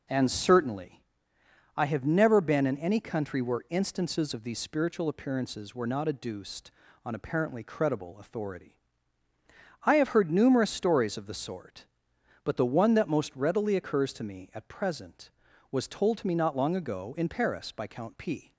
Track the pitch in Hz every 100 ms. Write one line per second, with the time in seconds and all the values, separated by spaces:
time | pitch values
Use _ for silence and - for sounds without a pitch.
0 | _ 135 127 - - 180 143 98 90 -
1 | _ _ _ _ _ _ _ - 147 147
2 | 131 175 220 214 156 143 135 139 165 220
3 | - 165 143 135 123 120 - 170 196 -
4 | 175 - 151 123 117 110 - 151 170 -
5 | 160 - 143 131 120 110 101 123 117 131
6 | 156 135 120 104 95 - - _ _ _
7 | - 110 - 160 160 123 - - 156 117
8 | 87 98 98 117 101 87 - _ _ _
9 | _ _ _ _ _ - - _ - 302
10 | 277 226 170 175 247 254 214 - 185 151
11 | 107 110 101 98 - 90 - - _ _
12 | _ _ _ _ - 143 123 143 214 220
13 | 202 151 - 131 143 196 208 190 - 143
14 | 139 - 110 95 95 110 _ - 196 147
15 | 90 - - _ _ _ _ 135 - -
16 | 202 226 196 170 160 135 143 185 139 92
17 | 98 151 165 - 220 92 - - 107 -
18 | 113 - - 117 _